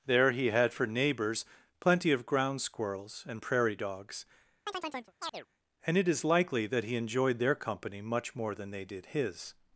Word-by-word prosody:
There 130 +1 +7
he 125 +1 +1
had 120 +1 +4
for - - 0
neighbors 115 -2 +1 0.3
plenty 180 -2 +5
of 125 -4 +2
ground 135 0 +1
squirrels 100 -1 -5
and 115 -4 -8
prairie 120 -3 +2
dogs. 100 0 -7 1.6
And 165 +3 +3
it 195 -2 +4
is 165 -2 +3
likely 160 -8 +3
that 120 -4 0
he 120 +3 -3
enjoyed 120 +2 +1
their 135 +4 +4
company 100 -3 -7
much 120 +4 -3
more 110 -3 -3
than 100 -1 -11
they 100 -1 -8
did 95 -1 -12
his. - - -4
120 Hz, 165 wpm, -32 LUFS, 105-135 Hz, 1.6 s, There